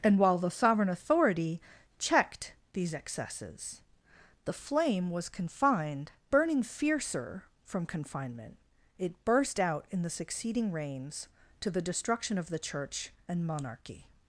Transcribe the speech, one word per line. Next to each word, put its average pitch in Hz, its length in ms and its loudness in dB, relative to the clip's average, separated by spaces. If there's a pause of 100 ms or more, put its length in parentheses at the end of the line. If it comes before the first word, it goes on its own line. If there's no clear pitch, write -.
And 208 140 8
while 185 220 6
the 175 100 0
sovereign 214 400 4
authority 175 720 2 (380)
checked - 540 2 (200)
these 175 180 -2
excesses, - 920 -10 (640)
the 185 80 -2
flame 226 580 0
was 170 180 -4
confined, 165 840 0 (180)
burning 294 320 4
fiercer 208 840 -2 (180)
from 175 240 -4
confinement, 131 720 -8 (420)
it 185 240 -4
burst 254 360 2
out 165 300 0
in 175 140 -2
the 170 100 -4
succeeding 226 560 -4
reigns 143 580 -6 (320)
to 196 120 -2
the 180 100 0
destruction 202 560 -2
of 165 120 -4
the 160 100 -4
church - 520 -8 (140)
and 175 200 -2
monarchy. 139 640 -8 (180)